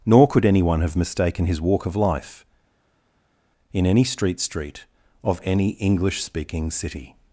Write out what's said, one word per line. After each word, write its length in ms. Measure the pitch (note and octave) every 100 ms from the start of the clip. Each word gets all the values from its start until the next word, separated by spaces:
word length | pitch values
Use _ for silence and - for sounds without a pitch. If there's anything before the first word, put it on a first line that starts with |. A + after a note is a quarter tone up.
Nor 220 | G#2+ A#2 C#3
could 180 | A#2+
anyone 360 | G#2 G2 E2+ D#2+
have 140 | D#2+
mistaken 500 | E2+ E2 - F2 -
his 160 | F2+ D#2+
walk 260 | E2+ F#2+ F#2+
of 100 | G2
life, 500 | G2+ D2 - - _ _ _ _ _ _ _ _ _ _ _ _ _
in 120 | G2
any 200 | F2+ A2
street 360 | B2+ - F#2+ F2+
street 460 | - E2+ D2 - - _ _ _
of 160 | G#2+ F2+
any 280 | - F#2+ G2
English 520 | - G2 F#2+ F#2+ -
speaking 480 | - D#2+ D#2 E2+ D#2+
city. 480 | - D#2 D2 B1 _ _